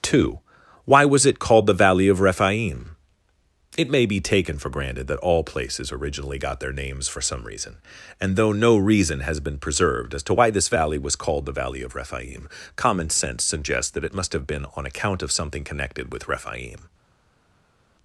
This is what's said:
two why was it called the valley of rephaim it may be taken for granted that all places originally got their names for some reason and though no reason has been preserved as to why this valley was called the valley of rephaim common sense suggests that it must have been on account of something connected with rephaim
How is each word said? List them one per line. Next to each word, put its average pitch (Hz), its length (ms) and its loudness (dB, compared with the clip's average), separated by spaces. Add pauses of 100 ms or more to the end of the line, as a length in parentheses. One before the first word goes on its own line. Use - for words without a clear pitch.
two 76 380 2 (460)
why 139 200 8
was 139 200 4
it - 160 4
called 110 260 6
the 104 80 4
valley 95 340 6
of 95 120 4
rephaim 95 760 0 (840)
it 160 120 0
may 135 160 4
be 98 140 0
taken 85 380 0
for - 120 -6
granted 65 380 -6
that 71 120 -4
all 85 240 2
places - 480 -8
originally 69 460 -8
got 67 220 -6
their 67 140 -8
names 67 340 -8
for - 140 -8
some 60 220 -6
reason 50 360 -14 (400)
and 95 180 0
though 110 160 4
no 113 240 6
reason 95 420 4
has 73 220 -4
been 71 160 -6
preserved 69 560 0
as 71 100 -8
to 101 100 -2
why 113 200 4
this 98 180 0
valley 78 300 0
was 71 160 -4
called 71 320 -4
the 67 100 -6
valley 64 240 -6
of 62 140 -12
rephaim 62 520 -12 (280)
common 92 340 0
sense 64 340 -2
suggests 69 480 -4
that 71 140 -6
it 80 120 -8
must 92 180 -6
have 69 140 -4
been 71 180 -6 (100)
on 71 100 -8
account 90 380 -4
of 71 80 -6
something 73 320 -4
connected 67 480 -8
with - 160 -10
rephaim 60 640 -10 (1160)